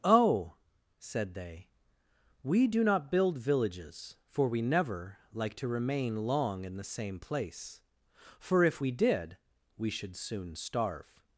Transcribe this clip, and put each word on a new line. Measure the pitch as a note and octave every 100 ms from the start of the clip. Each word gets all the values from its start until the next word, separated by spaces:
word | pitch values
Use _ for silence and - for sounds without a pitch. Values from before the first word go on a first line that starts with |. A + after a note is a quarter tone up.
"Oh," | F#3 A3+ A#3 A2 E2 - _ _ _ _
said | - A#2 G2
they, | F2+ F2 E2 - _ _ _ _ _ _ _
"we | C3 G3+ B3+
do | A3
not | A3 F#3+ C#3+
build | F3+ F#3+ D3
villages, | A#2 C#3 A2 F2+ D#2+ - - - _
for | - C3
we | A#2
never | A#2 E3 D3 F2+ F#2 G2+ _
like | A2 A2
to | - B2+
remain | A#2+ B2 C#3+ B2 A2
long | A2 C#3+ B2 F#2+
in | F#2+ F#2+
the |
same | G2 - G#2 F#2
place, | - D3 F#2 - - - _ _ _ _ - -
for | - F#3
if | E3+ -
we | C3+
did | B2 A#3+ B2+ E2 F2 _ _ _ -
we | A2
should | - G2
soon | F2+ - G#2+ F2+
starve. | E2 - B2 G#2+ D#2 - _ _